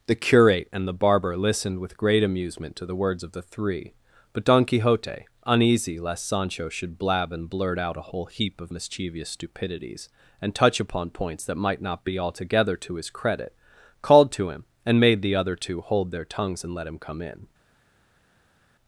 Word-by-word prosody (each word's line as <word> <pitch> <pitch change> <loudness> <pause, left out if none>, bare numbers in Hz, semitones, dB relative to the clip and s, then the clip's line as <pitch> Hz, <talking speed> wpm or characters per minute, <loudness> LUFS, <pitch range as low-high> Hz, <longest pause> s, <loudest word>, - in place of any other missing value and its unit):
The 115 - +3
curate 115 -9 +6
and 95 -2 -4
the 90 - -4
barber 95 -1 +2
listened 100 -1 -1
with 90 0 -11
great 105 0 +4
amusement 90 -4 -4
to 90 - -9
the 90 - -6
words 95 -2 -2
of 85 - -13
the 90 - -10
three; 100 +1 -6 0.4
but - - -5
Don 125 0 +7
Quixote, 120 -2 0 0.2
uneasy 115 -7 +3
lest 85 0 -6
Sancho 95 -5 -3
should 85 -1 -8
blab 95 -3 0
and 85 -1 -9
blurt 95 0 -3
out 85 -1 -4
a - - -12
whole 90 -2 -7
heap 100 -3 -5
of 85 0 -12
mischievous 85 -2 -8
stupidities, - - -9 0.3
and 100 +1 -4
touch 120 0 +5
upon 90 -5 -5
points 85 -5 -7
that 100 - -4
might 100 -2 -1
not 90 -3 -6
be 95 0 -3
altogether 90 +3 0
to 90 - -10
his 80 - -8
credit, - - -4 0.4
called 145 -2 +9
to 95 -6 -3
him - - -14 0.2
and 115 0 +5
made 115 -4 +7
the 100 0 0
other 95 -2 -1
two 90 -1 -6
hold 95 -3 -2
their 85 -3 -7
tongues 95 -2 -5
and 85 +2 -9
let 85 -2 -8
him 80 -1 -11
come 80 +1 -11
in. 85 - -12
95 Hz, 190 wpm, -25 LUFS, 85-105 Hz, 0.4 s, called